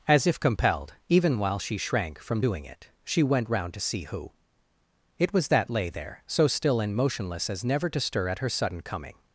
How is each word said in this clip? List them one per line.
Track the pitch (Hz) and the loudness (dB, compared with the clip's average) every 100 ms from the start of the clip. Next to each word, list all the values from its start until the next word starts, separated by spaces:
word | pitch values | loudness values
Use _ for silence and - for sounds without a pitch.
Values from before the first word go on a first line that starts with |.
| - | 4
As | 147 180 | 4 4
if | - | 2
compelled, | 135 107 117 78 67 - _ | 0 4 2 0 -6 -18 _
even | 175 170 117 | 4 4 2
while | 98 98 | 0 0
she | - 101 | -4 -6
shrank | - 120 82 76 | 0 0 -2 -8
from | - 113 | -4 0
doing | 127 85 | 0 -2
it, | 69 - - _ | -8 -16 -20 _
she | - - | -2 2
went | 139 135 113 | 4 2 2
round | 110 87 | -2 -2
to | 95 | -6
see | - 104 | -4 -4
who | 73 87 76 _ _ _ _ _ _ _ _ _ | -6 -8 -8 _ _ _ _ _ _ _ _ _
it | 170 | 0
was | 196 - | 0 4
that | 135 104 | 2 2
lay | 117 90 | -2 -2
there, | 80 - - - | -6 -10 -12 -4
so | - 151 | 2 2
still | - 151 120 | 2 0 0
and | 104 | 0
motionless | 101 135 - 92 87 - | 0 0 -2 -6 -6 -6
as | 98 | -4
never | 120 143 170 | -2 -2 -2
to | 135 | -2
stir | - 107 92 | -2 -2 -2
at | 92 | -2
her | 131 | -4
sudden | - 98 90 | -2 -4 -4
coming. | - 90 67 - _ | -8 -8 -10 -16 _